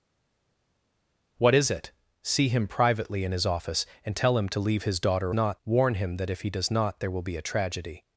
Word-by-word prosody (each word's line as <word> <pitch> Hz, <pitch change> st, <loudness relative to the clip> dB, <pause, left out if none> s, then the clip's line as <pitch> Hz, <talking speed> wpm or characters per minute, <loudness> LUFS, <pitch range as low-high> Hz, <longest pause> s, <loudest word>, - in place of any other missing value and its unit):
"What 120 Hz, +2 st, +7 dB
is 140 Hz, -2 st, +6 dB
it?" -, -, -5 dB, 0.3 s
"See 140 Hz, -2 st, +3 dB
him 120 Hz, -4 st, +1 dB
privately 110 Hz, -2 st, +1 dB
in 95 Hz, -, -3 dB
his 90 Hz, -1 st, 0 dB
office, 85 Hz, -2 st, -1 dB, 0.2 s
and 105 Hz, -3 st, -6 dB
tell 125 Hz, +1 st, +3 dB
him 100 Hz, -3 st, -2 dB
to 105 Hz, -, -3 dB
leave 105 Hz, -1 st, -1 dB
his 100 Hz, -4 st, 0 dB
daughter 95 Hz, +2 st, 0 dB
not. 110 Hz, -4 st, -1 dB
Warn 125 Hz, +2 st, +3 dB
him 95 Hz, -3 st, -4 dB
that 95 Hz, 0 st, -4 dB
if 95 Hz, -, -5 dB
he 105 Hz, -, -3 dB
does 95 Hz, -3 st, -1 dB
not 110 Hz, -4 st, -1 dB
there 95 Hz, -2 st, -3 dB
will 90 Hz, -1 st, -4 dB
be 85 Hz, -2 st, -6 dB
a -, -, -6 dB
tragedy." 90 Hz, -6 st, -4 dB
100 Hz, 215 wpm, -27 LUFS, 90-110 Hz, 0.3 s, What